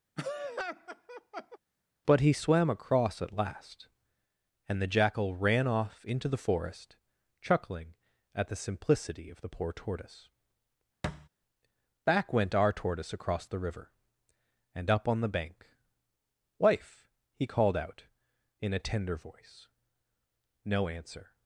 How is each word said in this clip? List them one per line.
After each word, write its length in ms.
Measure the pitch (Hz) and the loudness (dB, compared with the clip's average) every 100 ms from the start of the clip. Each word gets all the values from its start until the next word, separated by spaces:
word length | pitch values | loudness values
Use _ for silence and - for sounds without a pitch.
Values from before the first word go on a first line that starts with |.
| _ - 523 587 571 466 370 311 - - - 494 _ 381 - - _ _ _ _ - | _ -10 -8 -8 -8 -8 -8 -10 -16 -18 -16 -20 _ -14 -14 -20 _ _ _ _ 4
But 140 | 143 | 4
he 120 | 147 | 6
swam 380 | 139 - 165 165 | 2 2 4 4
across 500 | 113 - 131 113 - | -2 0 2 2 -2
at 120 | - | -6
last; 560 | 101 101 - - - - _ _ _ _ _ _ _ - | -2 -4 -4 -18 -20 -20 _ _ _ _ _ _ _ -4
and 120 | 98 | -2
the 60 | 95 | 2
Jackal 480 | 104 107 - 98 | 4 2 2 -2
ran 320 | 90 101 117 131 | 2 4 4 4
off 380 | 113 107 - | 0 -2 -8
into 240 | - 127 143 | -6 -4 -2
the 100 | 135 | -2
forest, 580 | - 87 85 - - - _ _ _ _ | 2 0 0 -10 -20 -20 _ _ _ _
chuckling 540 | - 180 - 87 80 - _ _ _ | 0 0 2 -10 -10 -20 _ _ _
at 160 | - 98 | -4 -4
the 80 | 98 | -4
simplicity 720 | - 95 - 147 - 92 82 | -6 -4 2 2 2 -10 -14
of 120 | - | -14
the 80 | 90 | -14
poor 240 | - 85 | -6 -6
Tortoise. 580 | - - 87 - - - _ _ _ _ _ _ _ - - 73 _ _ _ _ _ _ _ | -6 -6 -8 -10 -20 -20 _ _ _ _ _ _ _ -8 -8 -20 _ _ _ _ _ _ _
Back 280 | - 185 - | 2 2 2
went 220 | 120 98 | 2 4
our 180 | 104 104 | 4 4
Tortoise 400 | - 95 85 80 | 2 -2 -4 -6
across 320 | 101 - 87 | -6 -2 -2
the 140 | - 92 | -4 -6
river, 340 | 90 82 80 _ _ _ _ _ _ _ _ | -4 -8 -18 _ _ _ _ _ _ _ _
and 160 | 92 92 | -6 0
up 180 | 107 - | 2 2
on 140 | 113 | 0
the 80 | 113 | 0
bank. 380 | 90 82 - - _ _ _ _ _ _ _ _ _ | -2 -6 -14 -20 _ _ _ _ _ _ _ _ _
"Wife!" 540 | 208 - - - _ _ _ | 4 4 -4 -20 _ _ _
he 100 | _ | _
called 320 | 131 - 104 87 | -2 4 4 2
out, 280 | 73 - - _ _ _ _ _ | -4 -12 -20 _ _ _ _ _
in 140 | 104 | -2
a 60 | 95 | -2
tender 380 | - 110 92 82 | -2 -2 -2 -4
voice. 520 | 82 - - - - _ _ _ _ _ _ _ _ _ | -8 -20 -20 -20 -20 _ _ _ _ _ _ _ _ _
No 240 | 104 101 90 | -2 0 0
answer. 440 | 85 - - - _ | -4 -12 -18 -18 _